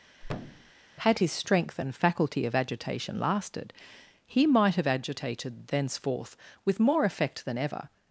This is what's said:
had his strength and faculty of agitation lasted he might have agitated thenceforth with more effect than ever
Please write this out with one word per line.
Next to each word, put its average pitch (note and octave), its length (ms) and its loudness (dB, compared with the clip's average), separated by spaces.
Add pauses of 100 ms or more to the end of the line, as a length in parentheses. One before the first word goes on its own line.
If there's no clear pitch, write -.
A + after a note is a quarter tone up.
(1040)
had A3 160 4
his F3 140 2
strength - 480 0
and C3 160 -4
faculty D#3 520 2
of A#2 80 -2
agitation A#2+ 680 -4
lasted F#3 540 -4 (500)
he C#4 220 2
might G#3 300 6
have D#3 100 0
agitated B2+ 800 -4
thenceforth - 720 -4 (260)
with G3 160 0
more C#4 240 4
effect - 400 -2
than A#2+ 140 -4
ever - 320 -6 (200)